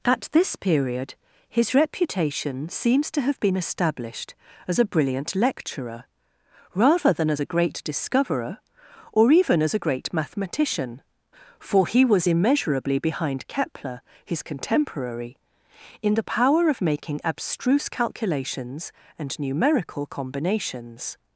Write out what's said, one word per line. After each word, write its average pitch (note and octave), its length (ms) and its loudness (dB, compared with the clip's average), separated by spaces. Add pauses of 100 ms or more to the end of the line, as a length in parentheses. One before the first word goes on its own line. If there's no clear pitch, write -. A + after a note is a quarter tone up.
At - 280 0
this F4 240 4
period C3 580 0 (340)
his - 280 0
reputation D#3+ 920 0
seems C4 420 2
to C#4+ 100 0
have B3+ 180 0
been F#3+ 160 2
established D#3 800 -4 (340)
as F3 120 0
a A#3+ 60 4
brilliant C#3 500 0
lecturer B2+ 720 -4 (680)
rather C4 400 4
than D#3 160 0
as D3 120 0
a - 120 -4
great E3+ 320 0
discoverer, D#3 760 -2 (540)
or A3+ 200 6
even D#4 280 6
as D#3 140 2
a G#3+ 100 -2
great C3+ 300 -2
mathematician; D#3+ 880 -4 (580)
for F#3+ 280 2
he B3+ 180 4
was G3 240 4
immeasurably E3+ 720 2
behind D3 480 -2
Kepler, - 560 -6 (220)
his - 180 -6
contemporary, B2 920 -4 (640)
in G#3+ 120 2
the G#3+ 140 -2
power D4+ 400 4
of C#4 120 0
making D3+ 420 -2
abstruse - 680 -2
calculations C#3+ 1000 -4 (260)
and C#3 220 -8
numerical D3+ 640 0
combinations. C3 1120 -6 (200)